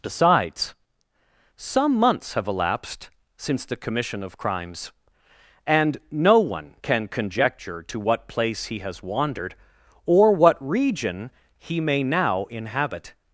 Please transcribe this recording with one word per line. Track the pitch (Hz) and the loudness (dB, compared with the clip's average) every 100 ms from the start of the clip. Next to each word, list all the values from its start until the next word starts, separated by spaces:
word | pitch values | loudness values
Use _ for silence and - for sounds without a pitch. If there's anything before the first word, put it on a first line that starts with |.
Besides, | 110 - 170 165 87 - - - _ _ _ _ _ _ _ | -10 4 6 6 2 -6 -10 -10 _ _ _ _ _ _ _
some | _ - 262 294 | _ -2 0 2
months | 240 240 170 - | 4 4 2 -4
have | 120 104 | -4 -2
elapsed | 95 85 110 - - - _ _ _ | 0 0 -2 -6 -16 -18 _ _ _
since | - 131 | -4 -4
the | - | -4
commission | 123 - 113 117 107 | -8 -4 -4 -4 -8
of | 95 - | -10 -6
crimes, | 110 92 87 85 - _ _ _ _ _ _ _ | -4 -4 -8 -12 -16 _ _ _ _ _ _ _
and | - 156 151 131 _ | 0 2 2 -2 _
no | 151 175 226 | 2 6 6
one | 165 85 73 _ | 4 -4 -10 _
can | - 117 107 | -2 -2 -2
conjecture | - 104 95 127 - - 85 | -4 -4 0 0 0 -12 -12
to | 82 117 | -10 -4
what | 104 113 - | 0 -2 -2
place | - 113 107 | -4 -4 -4
he | - 110 | -8 -8
has | 95 87 | -8 -10
wandered | 92 107 147 110 90 - _ _ _ _ | -6 -4 -4 -4 -10 -12 _ _ _ _
or | - 175 214 | 2 4 6
what | 185 170 - | 6 4 4
region | 135 214 277 180 107 90 120 _ _ _ | -4 -2 -2 -2 -4 -6 -10 _ _ _
he | - 165 | -6 -4
may | 156 139 | 0 0
now | 131 165 143 95 | 0 0 0 -2
inhabit." | 101 117 110 120 143 - - _ _ | -4 -10 -6 -4 -4 -6 -14 _ _